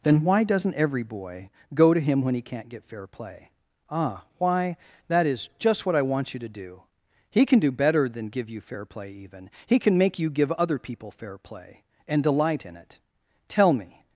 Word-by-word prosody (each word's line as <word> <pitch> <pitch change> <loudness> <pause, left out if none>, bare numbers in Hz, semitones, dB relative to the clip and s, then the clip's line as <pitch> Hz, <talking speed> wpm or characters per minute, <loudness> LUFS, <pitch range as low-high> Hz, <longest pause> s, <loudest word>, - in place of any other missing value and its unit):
"Then 150 0 +5
why 195 +5 +4
doesn't 195 -3 0
every 145 -5 -1
boy 95 -4 -13 0.2
go 160 +3 +7
to 170 - +1
him 140 -3 +1
when 130 -1 -1
he 120 - -4
can't 120 -1 -12
get 115 -3 -15
fair 110 -3 -14
play?" - - -16 0.4
"Ah, 160 +1 -4 0.2
why? 180 -1 0 0.3
That 170 -1 +3
is 130 -7 -4
just 220 -3 +1
what 180 -3 0
I 145 - +4
want 135 0 -3
you 130 - -9
to 115 -1 -10
do. 95 -3 -15 0.5
He 235 +6 +4
can 260 -3 +5
do 145 -8 +1
better 140 +1 +2
than 115 -2 -9
give 120 0 -7
you 110 -2 -11
fair 100 - -12
play 100 -1 -14
even: 95 -1 -19 0.2
he 245 - +5
can 210 -7 +2
make 190 0 +2
you 160 -2 -2
give 145 +1 0
other 165 -4 -1
people 115 -4 -13
fair 100 0 -14
play, 100 - -19 0.2
and 150 -1 0
delight 150 0 0
in 90 -2 -16
it." 85 - -22 0.5
"Tell 195 -5 +4
me 100 -9 -7
140 Hz, 210 wpm, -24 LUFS, 110-170 Hz, 0.5 s, go